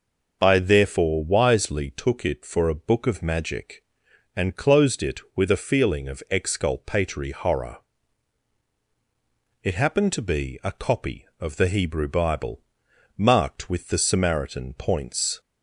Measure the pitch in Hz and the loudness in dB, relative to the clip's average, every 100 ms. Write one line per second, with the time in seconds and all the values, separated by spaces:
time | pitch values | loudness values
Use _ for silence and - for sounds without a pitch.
0 | _ _ _ _ 95 95 90 104 98 - | _ _ _ _ 4 4 6 6 6 2
1 | 82 78 78 101 123 110 - 73 71 - | 0 0 2 4 4 2 0 -6 -6 -4
2 | 127 123 85 69 - 87 82 78 - 113 | -2 -2 -4 -6 -4 0 0 -2 -2 0
3 | - 98 82 82 78 64 - - _ _ | 0 -4 -2 -4 -4 -10 -12 -20 _ _
4 | _ _ _ - 92 - - 143 143 - | _ _ _ -4 -4 0 4 6 4 0
5 | 71 - - - 95 98 - 139 117 73 | -6 -6 -8 -2 2 0 0 0 2 0
6 | 67 65 - 95 - - 73 64 - 107 | -6 -12 -4 -4 -4 -4 -4 -4 -4 -4
7 | 92 - 69 - 92 71 60 60 _ _ | -2 -6 -10 -4 -2 -2 -4 -14 _ _
8 | _ _ _ _ _ _ _ _ _ _ | _ _ _ _ _ _ _ _ _ _
9 | _ _ _ _ _ _ 98 87 139 - | _ _ _ _ _ _ -6 -2 0 2
10 | 202 - 98 76 67 64 98 - - 123 | 0 -2 -2 -2 -4 -6 -8 -6 -2 -2
11 | - 57 _ _ 82 - 92 101 87 80 | -2 -10 _ _ -10 0 0 2 -2 -2
12 | 71 85 82 76 60 55 _ _ _ _ | -2 0 0 -2 -6 -10 _ _ _ _
13 | _ - 107 123 69 - - 90 - 85 | _ 0 4 4 2 -6 -6 -6 -2 -2
14 | - 95 90 80 67 - 65 - - 82 | 0 2 2 0 -4 -8 -10 -6 -2 -2
15 | 64 - - - _ _ | -4 -6 -6 -8 _ _